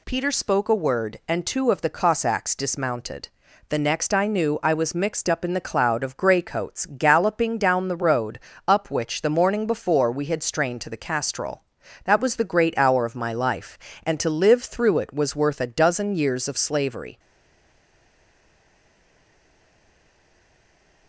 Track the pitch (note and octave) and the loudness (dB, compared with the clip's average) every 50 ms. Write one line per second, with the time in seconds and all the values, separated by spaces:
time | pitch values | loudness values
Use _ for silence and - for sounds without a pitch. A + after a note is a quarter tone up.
0 | _ - B3 B3+ C4 C#4+ C4+ - - - G3 G3 G3+ - A3 G3+ D#3+ C#3+ B2 A#2 | _ -4 -4 -2 -2 -2 -4 -4 -2 0 0 0 2 0 -2 0 2 0 0 0
1 | A2+ G#2+ G#2+ - _ - E3 F3 F3 - - C4 C4+ B3 G3 - - D#3 - - | -2 -6 -8 -10 _ -4 -4 -2 -2 -4 -4 0 0 0 0 0 -2 -6 -4 0
2 | - F3 D#3 - - B2 A2 F#2+ - - - - C#3 C3+ - C#3 C3+ B2+ B2 B2 | 2 2 2 2 0 0 -2 -2 -2 -6 -6 -6 -6 -6 -4 -4 -4 -6 -6 -8
3 | - - - C#2+ - - _ _ _ _ - - _ _ D3+ D3+ D3 D3 D#3 - | -10 -12 -12 -12 -14 -16 _ _ _ _ -20 -20 _ _ -2 0 0 0 0 0
4 | - - G#3 F#3+ G3+ G#3+ G#3+ F#3+ D#3+ D3 D3 - - D#3 D#3+ D#3 D#3+ D#3 - E3+ | -2 0 0 0 0 0 0 0 2 0 0 0 0 0 0 0 -2 -2 -2 -2
5 | F#3+ G#3+ - - - - E3+ - - F3 F3+ F#3 - - - D3+ B2 A#2+ A#2 A#2+ | -2 -2 -4 -4 -2 -2 -2 0 -2 -4 -4 -4 -6 -2 0 2 2 2 2 0
6 | C3+ C3 - - F#3 F#3+ F#3 F3+ E3+ - - A#2 G2+ - _ - - - D3 B2+ | -4 -6 -6 0 4 4 4 4 2 -4 -6 -6 -6 -6 _ -12 -12 -12 -6 2
7 | D3+ D3+ D3+ E3 F#3 G#3+ G#3 - A#3 A3+ A3+ G#3+ G3+ F#3 F#3 F#3 F#3 F#3 F3+ E3+ | 6 6 6 6 4 0 0 -2 -2 -2 0 0 2 2 2 2 0 -2 -4 0
8 | F3 E3 D3 B2 A2 G#2+ G2+ - - - - - _ - G3 G#3 - - C#3+ B2+ | 2 2 2 2 0 -4 -10 -14 -20 -20 -20 -8 _ 2 2 2 2 -2 -2 -2
9 | A#2 - - - - D3+ D3+ E3 F3 F#3+ G3+ G#3+ G#3+ G#3+ A3+ - - F#3 E3 C#3 | -2 -2 -8 -4 -2 0 2 4 2 2 2 0 -2 -2 -4 -2 0 2 2 4
10 | B2 A#2 B2 C#3 C#3+ D3 E3+ D#3 - - - D#3+ C#3+ B2+ A#2+ A#2+ - A2+ A2+ - | 4 2 0 -2 -4 -4 -4 -4 -4 -6 -2 -2 -2 -2 -4 -8 -8 -10 -12 -12
11 | - - D#3+ D3+ C#3 - - - G#2 C2 B1+ - _ _ _ _ _ - - - | -8 -6 -4 -4 -4 -6 -6 -6 -8 -8 -8 -10 _ _ _ _ _ -20 -20 -10
12 | - - G3+ G#3+ A#3+ B3+ - - A3+ F3 - F3 E3 E3 - - C#3 C3 C3 B2+ | 2 2 2 2 2 -2 -2 -2 -4 0 2 2 2 2 2 4 4 4 4 2
13 | A#2 A#2 A2+ B2 A#2 A#2 A2+ A#2 B2+ B2+ A2+ - - - - _ - - - - | 0 -2 -4 -6 -6 -4 -2 -2 0 -2 -2 -4 -8 -16 -20 _ -20 -20 -20 -8
14 | - E3 D#3+ D3 - E3 D#3 D#3 F#3 G#3 A#3+ A#3+ - - - - A#3+ A3 F3 C3+ | -4 -4 -4 -2 -2 -2 0 4 6 6 6 4 2 -12 -6 0 2 2 2 2
15 | G#2 - - C#3+ D3 C3+ - D3 D3+ D3 C#3 - B2+ A#2+ A#2 - D#3 F3 F3 - | -2 -2 -4 -4 -4 -2 0 0 0 0 0 -2 -6 -4 2 4 4 4 4 2
16 | G3+ G#3 G3+ E3+ D3 C#3 B2+ B2+ - - C3+ - - - D3+ D3 C#3+ C3+ B2 G2 | -2 -2 0 0 0 0 0 -2 -4 -6 -4 -4 -4 -2 0 0 0 -2 -4 -8
17 | C#2+ B1 - _ _ _ _ _ _ _ _ _ _ _ _ _ _ _ _ _ | -12 -14 -16 _ _ _ _ _ _ _ _ _ _ _ _ _ _ _ _ _
18 | _ _ _ _ _ _ _ _ _ _ _ _ _ _ _ _ _ _ _ _ | _ _ _ _ _ _ _ _ _ _ _ _ _ _ _ _ _ _ _ _
19 | _ _ _ _ _ _ _ _ _ _ _ _ _ _ _ _ _ _ _ _ | _ _ _ _ _ _ _ _ _ _ _ _ _ _ _ _ _ _ _ _
20 | _ _ _ _ _ _ _ _ _ _ _ _ _ _ _ _ _ _ _ _ | _ _ _ _ _ _ _ _ _ _ _ _ _ _ _ _ _ _ _ _
21 | _ | _